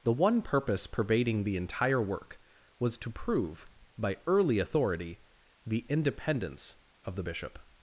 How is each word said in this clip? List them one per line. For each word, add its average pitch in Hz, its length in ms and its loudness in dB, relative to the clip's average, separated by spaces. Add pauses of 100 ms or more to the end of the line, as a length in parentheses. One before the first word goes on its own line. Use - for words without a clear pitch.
The 117 100 4
one 208 280 4
purpose 120 460 0
pervading 110 560 2
the 98 140 0
entire 120 440 0
work - 400 -6 (380)
was 120 180 0
to - 140 -8
prove, 110 580 -2 (280)
by 104 280 -2
early 175 320 4
authority, 87 640 0 (460)
the 110 240 -2
independence 139 880 -2 (260)
of 92 120 -8
the 92 80 -4
bishop. 82 380 -8 (240)